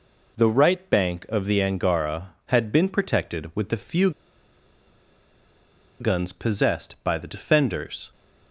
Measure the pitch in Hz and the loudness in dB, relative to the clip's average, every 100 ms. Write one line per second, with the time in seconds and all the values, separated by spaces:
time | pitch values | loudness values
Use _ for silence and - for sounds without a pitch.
0 | _ _ _ - 113 113 156 185 - 107 | _ _ _ 2 2 6 4 2 0 2
1 | 90 87 - 107 98 101 98 95 92 85 | 2 -2 -4 -4 0 2 2 0 0 0
2 | 76 80 95 _ - 123 110 139 185 202 | -2 -4 -8 _ 0 0 2 0 0 -2
3 | - 101 - 85 78 104 104 110 - 170 | 0 -2 -2 -8 -6 -6 -4 -6 -4 0
4 | 190 - _ _ _ _ _ _ _ _ | 0 -2 _ _ _ _ _ _ _ _
5 | _ _ _ _ _ _ _ _ _ _ | _ _ _ _ _ _ _ _ _ _
6 | 110 90 90 - 117 101 131 85 - - | -2 0 -2 -4 -4 0 0 -2 -8 -6
7 | 90 82 78 - - 151 131 82 73 - | -4 -4 -6 -14 2 2 2 -2 -8 -14
8 | - _ _ _ _ | -16 _ _ _ _